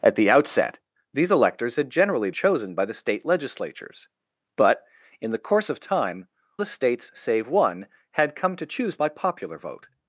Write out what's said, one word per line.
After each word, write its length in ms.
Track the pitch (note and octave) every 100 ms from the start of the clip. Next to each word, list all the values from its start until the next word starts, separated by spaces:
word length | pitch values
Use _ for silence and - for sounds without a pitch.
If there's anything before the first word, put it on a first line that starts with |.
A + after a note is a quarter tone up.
At 120 | -
the 160 | G2+ G2+
outset 480 | C3+ C#3+ - - - _ _ _
these 180 | C3 F3+
electors 440 | F3+ G2 - A#2+
had 160 | D3+ C3+
generally 400 | D#3 G3+ D3 G2
chosen 420 | E2+ F#3+ D#3+ G2
by 120 | F2 G2+
the 80 |
state 300 | A2 - G#2
legislatures. 840 | - F3 C3+ - E2 - - - - _ _ _ _ -
But, 280 | G#2 A#2 _ _ _ _
in 80 | A2+
the 160 | A2+ -
course 240 | G#3 G#3
of 100 | B2+
time, 480 | - F#3 G2+ F2 F#2 _ _ -
the 100 | G3+
states 460 | - B2+ A#2+ -
save 340 | - - A2+ A2
one 380 | F#3 B2+ F2+ G2+ _ _
had 220 | - D3+
come 220 | - F#3 F3+
to 100 | D3+
choose 320 | - A#3 -
by 140 | D3+
popular 480 | D3+ F#3+ F3 - D#2+
vote. 300 | D2+ - - _